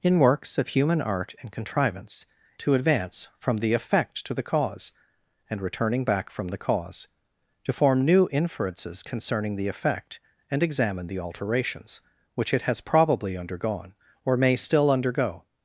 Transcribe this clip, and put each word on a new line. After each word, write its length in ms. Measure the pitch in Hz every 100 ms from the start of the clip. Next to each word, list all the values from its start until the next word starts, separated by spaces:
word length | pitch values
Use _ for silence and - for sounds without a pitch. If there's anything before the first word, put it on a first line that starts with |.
In 140 | 180 180
works 400 | 127 143 - -
of 120 | 127
human 300 | 135 147 165
art 360 | 113 95 92 -
and 100 | 113
contrivance, 720 | - 107 147 131 92 110 - - _ _ -
to 160 | -
advance 520 | 135 143 127 92 - -
from 220 | _ - 110
the 160 | 110
effect 520 | 117 - 185 - - -
to 80 |
the 80 | 127
cause, 500 | - 156 120 101 - _ _ _ _ _ _
and 120 | 107
returning 440 | 92 - 113 123
back 260 | 123 98 -
from 160 | - 92
the 100 | 95
cause, 520 | - 104 87 - - _ _ _ _ _
to 80 | -
form 320 | - 143 131
new 240 | 139 185 190
inferences 720 | 143 170 - 98 90 87 87
concerning 540 | - 120 - 113 104 98
the 100 | 98
effect, 540 | - 151 113 _ - _ _ _
and 140 | 143
examine 460 | 165 139 110 92 90
the 100 | 95
alterations, 840 | 87 - 101 120 120 - - - _ _ _
which 180 | - 117
it 100 | 131
has 160 | - 117
probably 580 | - 160 160 123 101 92
undergone, 580 | 87 87 113 98 92 _ _ _
or 120 | - 127
may 180 | 131
still 340 | 127 - 151 147
undergo. 540 | 131 127 127 117 87 _ _